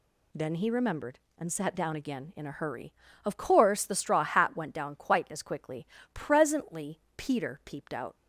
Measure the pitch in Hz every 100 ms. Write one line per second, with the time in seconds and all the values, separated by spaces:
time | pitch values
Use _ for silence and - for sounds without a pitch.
0 | _ _ _ 151 156 165 220 240 240 160
1 | 120 - _ _ 170 - 190 185 165 156
2 | 147 139 151 - 147 - 156 120 151 _
3 | - - 214 - - 370 208 202 - 202
4 | - 180 151 190 170 170 151 156 143 147
5 | - 190 - 151 - 151 - 127 - -
6 | - - - 294 311 302 - 160 147 165
7 | _ - - 247 147 135 - 143 - 120
8 | 123 -